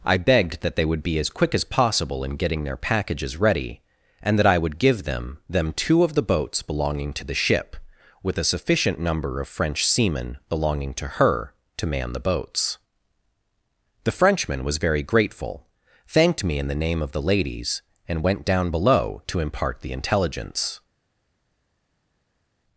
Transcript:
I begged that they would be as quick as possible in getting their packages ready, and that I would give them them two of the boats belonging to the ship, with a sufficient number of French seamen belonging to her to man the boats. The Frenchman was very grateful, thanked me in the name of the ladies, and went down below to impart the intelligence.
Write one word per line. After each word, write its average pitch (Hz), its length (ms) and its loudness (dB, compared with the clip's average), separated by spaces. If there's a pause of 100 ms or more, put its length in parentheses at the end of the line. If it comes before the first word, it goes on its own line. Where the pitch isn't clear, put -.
I 92 140 2
begged 92 440 2
that 82 140 -2
they 82 100 2
would 78 180 0
be 78 160 0
as 76 100 -2
quick - 240 0
as - 100 0
possible 87 600 0
in 69 140 -4
getting 80 260 -2
their 69 140 -4
packages 76 600 -4
ready, 80 440 0 (400)
and 107 180 2
that 104 80 8
I 92 100 8
would 80 220 0
give 123 240 4
them 65 360 -6 (100)
them 80 240 0
two 165 300 4
of 156 120 0
the 143 80 2
boats 80 380 0
belonging 73 520 -2
to - 120 -10
the 69 100 -6
ship, - 400 0 (480)
with 92 140 -2
a 85 60 -2
sufficient 92 560 0
number 78 400 -2
of 69 80 -6
French - 380 -2
seamen 67 520 0 (120)
belonging 73 460 -2
to 73 120 -8
her 69 460 0 (240)
to - 100 -4
man 65 260 -4
the 64 60 -6
boats. - 580 -4 (1300)
The 110 80 0
Frenchman 175 520 2
was 73 140 -2
very 78 260 0
grateful, 73 640 -2 (400)
thanked 165 360 4
me 80 140 0
in 69 100 -2
the 71 80 -2
name 82 260 0
of 71 100 -4
the 73 100 -4
ladies, 73 600 -2 (260)
and 80 180 -4
went 95 220 0
down 92 260 2
below 80 560 2
to 90 140 -2
impart 73 400 -4
the 67 100 -8
intelligence. 65 880 -4 (2000)